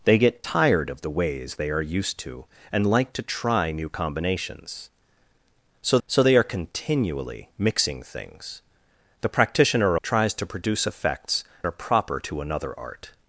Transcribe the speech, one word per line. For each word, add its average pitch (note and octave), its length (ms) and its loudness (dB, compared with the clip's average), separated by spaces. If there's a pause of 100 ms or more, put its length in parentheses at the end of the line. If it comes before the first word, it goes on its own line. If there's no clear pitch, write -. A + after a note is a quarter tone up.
They A2 140 8
get A#2 280 2
tired G2 480 2
of C#2 100 -12
the D#2 100 -4
ways D2 440 -2
they D2+ 160 -4
are D#2 120 0
used E2+ 380 -4
to B1+ 240 -12 (260)
and G#2 160 0
like A#2+ 280 2
to A#2+ 80 -6
try G#2 480 -2
new D#2 180 -4
combinations. - 1000 -4 (920)
So - 260 2
so C3+ 160 4
they C3 140 6
are A#2 80 8
continually D#2 1120 -4
mixing D2+ 440 0
things. - 600 -14 (600)
The - 60 -2
practitioner A2+ 760 4
tries G#2+ 320 0
to G2 120 -6
produce G#2 400 -2
effects - 580 -4 (220)
are E2+ 60 0
proper G2 480 0
to D2 200 -6
another D2 380 -4
art. - 340 -14 (160)